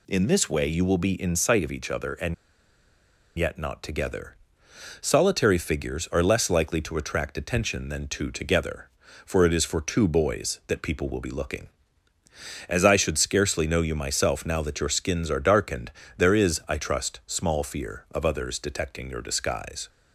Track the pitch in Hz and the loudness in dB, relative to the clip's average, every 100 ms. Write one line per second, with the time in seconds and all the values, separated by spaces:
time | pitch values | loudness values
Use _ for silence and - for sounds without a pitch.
0 | - 95 104 196 - 78 73 82 92 95 | 0 2 4 4 2 0 0 2 2 2
1 | 95 92 90 85 - 117 71 67 - 60 | 2 0 -2 0 2 2 0 -6 -6 -6
2 | 67 71 85 82 _ _ _ _ _ _ | -6 -6 -6 -6 _ _ _ _ _ _
3 | _ _ _ 82 82 - 73 - - 73 | _ _ _ -4 -2 -2 -8 -8 -8 -4
4 | 67 50 50 - _ _ _ - - - | -4 -6 -12 -20 _ _ _ -20 -18 -8
5 | - 139 190 185 113 87 - 76 71 76 | 2 4 4 4 4 4 2 -4 -2 -6
6 | - 85 90 113 - 85 80 80 78 78 | 0 2 4 4 4 2 2 -2 -2 -6
7 | - 80 73 - 69 120 107 64 67 71 | -4 -4 -4 -8 -4 -4 -2 -6 -8 -8
8 | 71 - 67 - 69 87 - - - _ | -8 -6 -6 -6 0 0 0 -12 -18 _
9 | - - - 98 87 82 - 80 - - | -20 -20 0 4 6 4 0 -2 -2 2
10 | 95 80 73 52 - - - - - 71 | 4 4 0 -2 -6 -8 -6 -6 -4 -4
11 | 69 65 64 65 65 50 - _ _ _ | -4 -6 -6 -8 -8 -10 -14 _ _ _
12 | _ _ _ - - - - 87 101 101 | _ _ _ -20 -16 -16 -4 4 6 6
13 | - 76 - 98 104 - 78 85 82 76 | 2 0 2 4 2 2 0 2 0 -2
14 | 71 - 87 76 82 80 76 73 76 - | -4 0 0 0 -2 -4 -4 -4 -2 -2
15 | - 87 80 69 76 104 - 67 60 - | -2 -2 -2 0 4 4 2 -10 -10 -16
16 | - - 87 107 95 80 - 76 - 67 | -20 2 4 6 4 2 -4 -6 -2 -4
17 | - - - - 87 76 71 76 55 - | -4 -10 -10 -4 -2 -2 -2 -6 -8 -12
18 | _ 73 80 67 64 - - - 76 - | _ -2 -2 -2 -6 -6 -8 -8 -8 -10
19 | 64 60 - - 69 57 - - - _ | -10 -10 -6 -4 -4 -6 -8 -12 -14 _
20 | _ | _